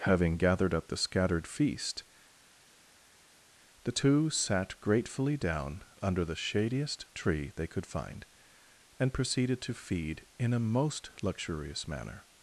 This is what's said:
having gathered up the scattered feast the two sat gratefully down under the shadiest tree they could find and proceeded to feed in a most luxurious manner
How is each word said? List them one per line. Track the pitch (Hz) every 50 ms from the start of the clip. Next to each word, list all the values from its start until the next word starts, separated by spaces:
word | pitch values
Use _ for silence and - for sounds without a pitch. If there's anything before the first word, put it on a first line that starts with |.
having | - 95 95 87 87 82 82
gathered | 82 90 90 92 92 95 90 85
up | 82 -
the | - -
scattered | - - - - 95 92 90 87 82 80
feast | - - - 147 127 67 - - - - - - - - - - - - - - - - - - - - - - - - - - - - - - - - - - - - - - - - - -
the | 123
two | 120 - - 139 139 147 156 156
sat | - - - - 101 92 95 - - -
gratefully | - 101 104 120 113 - - - 135 143 147
down | 143 - 87 80 76 69 71 76 95 - - - -
under | - 98 92 92 87
the | 80 80
shadiest | - - - - 104 107 117 127 135 147 147 - - - - -
tree | - - 104 82 76 71 67 -
they | - 80
could | - - 95 87
find | - - 87 - 50 - - - - - - - - - - - - - - - - - -
and | 131 131 131
proceeded | - 131 - - 135 127 127 127 -
to | - - 117
feed | - - - 98 87 80 78 78 - - - - -
in | 123 117 123
a | 117
most | 117 110 113 123 147 151 - - - - - -
luxurious | - 98 90 - - - 85 76 73 71 73 - -
manner | 80 76 64 57 53 50 50 - _ - _